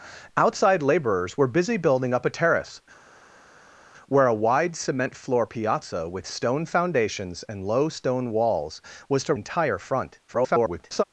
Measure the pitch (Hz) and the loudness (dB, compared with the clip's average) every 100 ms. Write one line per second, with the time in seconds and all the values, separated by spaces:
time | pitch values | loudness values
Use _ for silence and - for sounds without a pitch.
0 | - - - - 185 - 208 190 139 170 | -18 -18 -6 2 2 4 2 4 4 2
1 | 123 92 90 - 131 139 180 226 156 131 | 2 0 0 0 2 2 0 0 2 2
2 | 127 127 151 - 170 113 - - _ - | 2 0 0 0 2 2 -2 -16 _ -20
3 | - - - - - - - - - - | -20 -20 -20 -20 -20 -20 -20 -20 -20 -20
4 | - 135 127 110 110 135 175 160 - 135 | 0 4 4 4 2 2 0 -4 -4 -2
5 | 127 - - 123 - 117 107 147 - 95 | -4 -6 -2 0 0 -2 -2 -2 -4 -6
6 | 82 92 - - 120 139 165 180 180 143 | -6 -8 -10 -4 -2 -2 0 0 2 0
7 | 104 - 92 87 - 101 95 120 156 - | 0 -2 -8 -10 -12 -8 -2 0 0 -2
8 | 135 127 123 110 117 90 76 - - - | -2 -2 -2 0 2 0 -4 -12 -20 -20
9 | - 135 - 135 - 175 151 92 - 131 | -2 -2 0 -2 -2 -2 -2 -2 -2 -4
10 | 87 - _ 185 175 165 107 85 - - | -4 -12 _ -2 0 2 2 -2 -6 -4
11 | 202 | -2